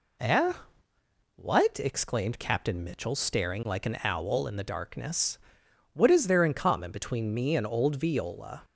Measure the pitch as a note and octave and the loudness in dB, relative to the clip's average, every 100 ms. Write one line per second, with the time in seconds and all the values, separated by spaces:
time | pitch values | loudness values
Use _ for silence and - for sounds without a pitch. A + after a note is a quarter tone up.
0 | _ _ A#2 F#3 F4+ F4 - _ _ _ | _ _ 2 4 2 -2 -12 _ _ _
1 | _ _ _ - - - G#4+ - C3+ - | _ _ _ -12 2 4 4 2 -2 -2
2 | - A#2+ G2+ - - G#2 - F2 E2+ - | -2 0 0 -2 -2 0 0 -4 -6 -6
3 | - C#3 - A2+ F2 G2 A#2 F#2+ A2+ A2+ | -4 0 0 0 0 -2 -2 -2 -2 -2
4 | G#2+ F2 F2+ B2 C#3 G2+ G2 E2+ F2 - | -2 -2 0 -2 -2 -4 -4 -6 -6 -8
5 | A#2+ E3 - - - _ _ _ _ D3 | -4 0 0 -2 -18 _ _ _ _ 2
6 | A3+ F4+ G#3 F3+ E3 - F#3 F#2 F2 G2+ | 4 6 4 4 4 2 0 0 -4 -8
7 | - A#2+ A2 A2 C3 D#3 G#2+ A#2 C#3 C#3+ | -4 -2 -2 -2 0 0 0 0 0 0
8 | D#3+ C3+ E2+ F#2+ G#2 - - | -2 -2 -2 -8 -12 -14 -14